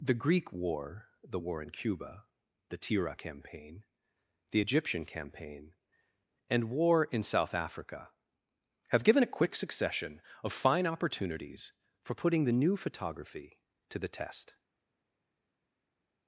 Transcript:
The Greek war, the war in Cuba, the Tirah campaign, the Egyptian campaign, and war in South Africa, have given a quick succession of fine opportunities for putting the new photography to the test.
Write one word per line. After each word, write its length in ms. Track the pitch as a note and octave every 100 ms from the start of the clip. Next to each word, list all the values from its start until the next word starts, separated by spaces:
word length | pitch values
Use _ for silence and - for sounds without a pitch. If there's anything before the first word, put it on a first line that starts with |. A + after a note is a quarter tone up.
The 120 | C3+
Greek 360 | A#2+ C#3+ F3+ -
war, 580 | F2+ F2 D2+ C#2+ G2+ - _
the 140 | - F#2+
war 260 | E2+ D#2+
in 100 | D2+
Cuba, 520 | - A#2 F2 D2 G2+ _ _ _ _ _
the 100 | F2
Tirah 380 | - G#2 E2+ C#2+
campaign, 640 | E2 C#2+ - D#2 D2+ F2 _ _ _ _ _ _ _
the 80 | G#2+
Egyptian 480 | G2+ C#3 - F2 D#2
campaign, 640 | - D2 - D2+ D2 D2+ _ _ _ _ _ _ _ _
and 180 | A#2+ A2+
war 360 | C3 E3+ E3
in 180 | D3+ A#2
South 320 | G2+ G2+ E2
Africa, 560 | F2 E2 - - D#2 - _ _ _ _ _ _ _ _
have 120 | B2
given 200 | D#3 B3
a 100 | B3
quick 220 | - F3
succession 680 | - F3+ - F2 - D#2+ D2+ - -
of 100 | G#2+
fine 320 | - C3 D#3
opportunities 880 | F3+ E3 F3 - F#2 D#2 D2 C#2 - _ _ _
for 100 | -
putting 320 | B2 F3 E3
the 80 | C3+
new 240 | A#2+ D3+ G3+
photography 840 | - - F2 D2+ D2+ D#2 C#2+ _ _ _ _
to 80 | F#2+
the 100 | F2+
test. 500 | - D#2 - - _ _ _ _ _ _ _ _ _ _ _ _ _ _ _ _ _